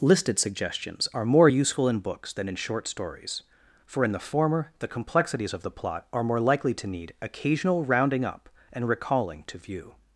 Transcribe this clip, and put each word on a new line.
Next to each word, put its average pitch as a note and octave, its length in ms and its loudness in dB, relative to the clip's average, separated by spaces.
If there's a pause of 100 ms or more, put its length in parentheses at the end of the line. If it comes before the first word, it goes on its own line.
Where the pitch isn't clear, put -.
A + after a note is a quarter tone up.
Listed C#3 360 4
suggestions - 720 -4
are A2 120 -4
more D3+ 220 8
useful C3+ 440 4
in A2+ 100 0
books F#2+ 320 -8
than G2 160 -6
in F#2 80 -6
short A2 320 -6
stories; - 560 -10 (440)
for C3 180 0
in G#2+ 60 2
the G2 80 -2
former D#3 580 0
the A#2 100 -6
complexities A2+ 680 -2
of F2+ 80 -10
the F2+ 80 -6
plot F2 420 -6
are A#2 100 0
more A#2 160 0
likely C3 360 2
to - 120 -8
need F2 320 -8
occasional D#3+ 640 0
rounding C3 400 2
up - 240 -6 (240)
and A#2+ 160 -4
recalling A2 600 -2
to - 100 -14
view. F2+ 380 -12 (220)